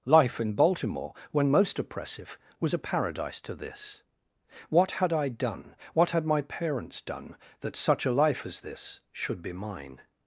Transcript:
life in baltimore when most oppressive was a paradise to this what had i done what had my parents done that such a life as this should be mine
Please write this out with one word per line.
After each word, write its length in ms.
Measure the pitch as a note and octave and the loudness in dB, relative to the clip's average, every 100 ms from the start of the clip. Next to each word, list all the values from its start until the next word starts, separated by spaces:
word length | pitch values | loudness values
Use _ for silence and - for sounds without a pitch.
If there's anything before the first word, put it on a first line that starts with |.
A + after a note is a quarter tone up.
life 340 | - D#3 B2 - | 8 6 6 0
in 140 | A2 | -2
baltimore 600 | G#2 E3 F#3 A#2+ D2 D2 - - | 4 2 4 -2 -4 -6 -12 -2
when 220 | D3 C#3+ | 2 4
most 260 | D3 G3+ - | 4 4 -2
oppressive 640 | A2 - D#2 - - - _ _ | -6 -8 -10 -12 -14 -16 _ _
was 160 | D#3 | -2
a 60 | E3 | -2
paradise 640 | - E3+ G2 D#2 D2 - | -2 -2 -2 -2 -6 -6
to 160 | - E2+ | -10 -8
this 480 | C2+ - - - _ _ _ _ _ - - | -10 -10 -16 -18 _ _ _ _ _ -20 2
what 320 | D#3 F#3 - | 2 2 0
had 100 | F3+ | 2
i 160 | D#3+ C#3+ | 2 0
done 460 | A#2 A#2+ D#2 - - - | 0 -2 -2 -12 -20 -2
what 200 | D#3 F3 | 2 4
had 120 | E3+ | 2
my 180 | D#3 D3+ | 2 0
parents 580 | D3 - E3 C3+ B2+ - | 0 -4 -2 -2 -6 -10
done 360 | - C#2 C#2 - - _ | -10 -10 -10 -16 -20 _
that 120 | A2 | -6
such 320 | - - C#3 C3+ | -2 2 2 2
a 60 | |
life 340 | B2 D3+ B2+ G2 | 4 4 2 -6
as 140 | - | -10
this 400 | D#2+ C#2 - - _ | -10 -10 -12 -14 _
should 300 | - - G2+ | -10 -6 -6
be 100 | F2+ | -6
mine 480 | F2+ G#2+ F2 C#2 C2 - _ | -6 -6 -8 -12 -16 -20 _